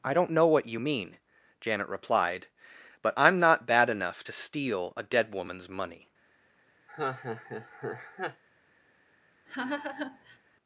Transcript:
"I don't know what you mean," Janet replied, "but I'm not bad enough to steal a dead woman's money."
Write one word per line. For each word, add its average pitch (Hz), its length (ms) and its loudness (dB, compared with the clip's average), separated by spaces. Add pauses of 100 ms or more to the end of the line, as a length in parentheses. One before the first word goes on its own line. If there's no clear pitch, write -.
"I 135 120 -2
don't 175 160 2
know 160 180 6
what 151 220 4
you 113 100 -6
mean," 123 400 -4 (420)
Janet 104 300 -2
replied, 92 600 0 (520)
"but - 160 0
I'm 165 220 6
not 160 260 4
bad 120 240 6
enough 95 340 -4
to - 100 -10
steal 110 640 -4
a 113 80 -8
dead 110 280 2
woman's 92 360 -8
money." 90 400 -10 (4000)